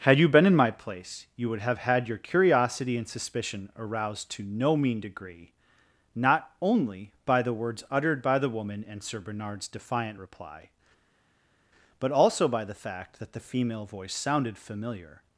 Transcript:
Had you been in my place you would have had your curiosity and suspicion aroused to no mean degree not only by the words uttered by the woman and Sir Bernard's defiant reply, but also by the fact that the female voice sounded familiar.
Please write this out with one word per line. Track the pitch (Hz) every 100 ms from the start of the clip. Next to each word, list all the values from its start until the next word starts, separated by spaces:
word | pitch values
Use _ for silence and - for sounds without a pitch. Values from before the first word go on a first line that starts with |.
Had | 135 139
you | 165
been | 147 190
in |
my | 170 117
place | - - 92 90 - -
you | - 120
would | 113
have | 113 117
had | 123 127 117
your | 110
curiosity | - 175 185 131 123 - 127 120
and | 110
suspicion | 117 - 120 - 104 98 -
aroused | 110 110 107 104 -
to | -
no | 101 107 139
mean | 156 135 113
degree | 101 - 95 85 85 _ _ _ _ _ _
not | 117 131 160 - _
only | 185 233 123 95 101 _
by | - 127
the | 123
words | 110 117 113 -
uttered | 139 160 143
by | 131 135
the | 135
woman | 113 104 104 104
and | 104
Sir | - 110
Bernard's | 92 104 104 101 -
defiant | 107 - 120 110
reply, | 98 95 - 80 76 - _ _ _ _ _ _ _ _ _ _ _ _ _
but | 131
also | 139 202 - 160
by | 117
the | 104
fact | 101 110 92 92 -
that | 113
the | 110
female | - 127 123 110 104
voice | 101 95 -
sounded | 139 147 117 98
familiar. | - 104 117 104 82 71 _